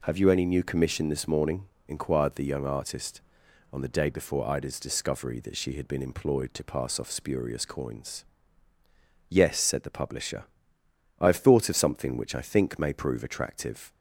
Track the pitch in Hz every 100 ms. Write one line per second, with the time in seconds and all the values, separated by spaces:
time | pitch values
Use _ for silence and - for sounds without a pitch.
0 | - 85 98 92 90 90 - 85 82 -
1 | 78 73 - 76 76 87 98 _ - 76
2 | - 80 73 - 69 69 69 69 65 -
3 | - - _ _ _ _ _ 67 67 80
4 | 76 76 - 71 57 71 69 - 69 -
5 | - 65 65 60 - - - 69 64 69
6 | 65 - 80 69 65 - - 69 62 -
7 | 62 - - 64 60 60 - - 62 55
8 | - - - _ _ _ _ _ _ _
9 | _ _ _ 90 85 - - 65 - -
10 | - - - - - _ _ _ _ _
11 | _ _ 90 87 135 120 - - 73 60
12 | 65 62 53 64 - 104 98 - 73 69
13 | 71 62 57 - 58 - 62 57 - _